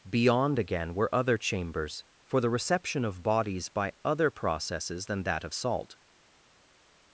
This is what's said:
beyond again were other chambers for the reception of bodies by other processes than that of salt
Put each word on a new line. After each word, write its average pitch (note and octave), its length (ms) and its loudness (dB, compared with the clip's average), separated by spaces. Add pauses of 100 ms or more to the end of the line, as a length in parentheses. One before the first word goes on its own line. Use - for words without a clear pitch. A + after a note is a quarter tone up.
beyond B2 480 4
again F2 380 -2
were G2+ 180 2
other B2 240 2
chambers D#2+ 680 -4 (180)
for C3 180 0
the A#2 80 2
reception B2+ 560 0
of F#2 160 -6
bodies G#2 480 0
by G2+ 220 -2 (120)
other D3+ 280 2
processes E2+ 760 -4
than G2+ 180 -4
that F2 200 -2
of E2+ 100 -8
salt - 460 -4 (1160)